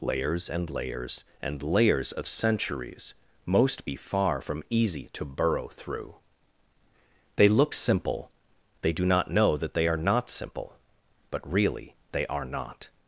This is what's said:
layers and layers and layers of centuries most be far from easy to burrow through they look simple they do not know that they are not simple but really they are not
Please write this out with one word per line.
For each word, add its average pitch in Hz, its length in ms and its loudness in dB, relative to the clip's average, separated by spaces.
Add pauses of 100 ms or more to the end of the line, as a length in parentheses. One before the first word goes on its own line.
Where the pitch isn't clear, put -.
layers 67 480 -2
and 85 200 -2
layers 62 540 -6 (180)
and 69 200 -4
layers 78 500 4
of - 160 -4
centuries - 840 -2 (320)
most 113 400 2
be - 140 -6
far 92 440 -2
from - 320 -6
easy 95 420 0
to - 120 -6
burrow 69 440 -2
through 58 460 -10 (1200)
they 104 120 8
look 127 260 4
simple - 600 0 (500)
they 82 100 2
do 87 140 0
not 92 240 2
know 90 260 4
that 78 180 -4
they 82 140 2
are 82 80 2
not 98 340 0
simple - 480 -6 (520)
but 78 200 -6
really 80 440 0 (180)
they 73 140 0
are 76 200 -4
not 127 440 -10 (180)